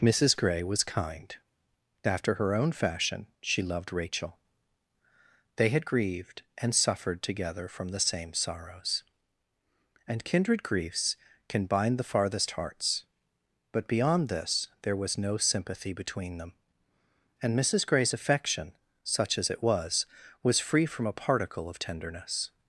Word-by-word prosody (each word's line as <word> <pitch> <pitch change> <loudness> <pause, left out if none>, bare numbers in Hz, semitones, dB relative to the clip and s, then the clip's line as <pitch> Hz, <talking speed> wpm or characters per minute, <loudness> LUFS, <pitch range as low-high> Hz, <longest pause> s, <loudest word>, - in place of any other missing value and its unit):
Missus 120 +4 +7
Gray 90 -5 +1
was 100 +3 +3
kind; - - -6 0.7
after - - +1
her 100 -1 +1
own 150 +9 +3
fashion, 95 - -1
she - - +1
loved 90 -1 -5
Rachel. 85 -2 -4 1.2
They 110 - +5
had 155 +5 +1
grieved 95 - -2
and 120 0 -1
suffered 95 -6 +3
together 90 -3 -4
from 90 0 -8
the 100 +1 -6
same 85 -4 +2
sorrows, 85 - -2 1.0
and 115 -1 -4
kindred 195 +5 +2
griefs 90 -5 0 0.3
can 100 - 0
bind 105 +7 +2
the 125 - -4
farthest 100 0 +2
hearts; - - -1 0.7
but 115 - -2
beyond 145 +6 +3
this 80 - 0 0.2
there 100 - 0
was 95 0 -1
no 100 +1 -1
sympathy 95 -3 +1
between 90 0 -7
them, 85 +3 -12 0.9
and 120 -2 +1
Missus 135 - +4
Gray's 130 - +4
affection, 145 0 0 0.3
such - - +1
as - - +2
it - - -5
was, - - +2 0.4
was 120 -1 +5
free 155 +1 +3
from 120 -8 -4
a 105 - -5
particle 80 - 0
of 85 - -11
tenderness. 85 +1 -5
100 Hz, 140 wpm, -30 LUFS, 90-120 Hz, 1.2 s, Missus